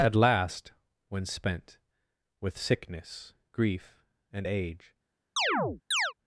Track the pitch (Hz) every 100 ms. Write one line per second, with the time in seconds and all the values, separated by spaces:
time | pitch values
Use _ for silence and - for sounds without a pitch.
0 | 117 107 120 107 92 - - _ _ _
1 | _ 98 95 - 101 85 - - _ _
2 | _ _ _ _ 98 - - 127 - 87
3 | - - - _ _ - 110 92 - _
4 | _ _ _ 101 95 101 87 82 - _
5 | _ _ _ - - - 440 - _ 1077
6 | 622 -